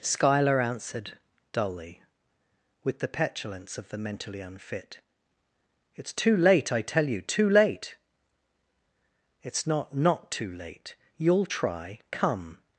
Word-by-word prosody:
Schuyler 140 -1 +4
answered, 120 -3 -4 0.4
dully, 90 -3 -5 0.8
with - - -2
the - - -2
petulance 95 -2 -5
of - - -12
the 105 - -8
mentally 105 -1 -8
unfit: 95 0 -12 0.9
"It's - - -10
too 225 -2 +4
late, 175 -6 +6
I 120 - +2
tell 150 +8 +1
you 115 -8 -3
too 210 - +1
late!" 210 +1 +4 1.5
"It's - - -3
not 150 -2 -2
not 160 +4 +1
too 100 -6 -5
late! 85 -3 -14 0.2
You'll 175 +4 +3
try! 85 - -5
Come!" 85 -9 -2
120 Hz, 120 wpm, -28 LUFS, 95-160 Hz, 1.5 s, late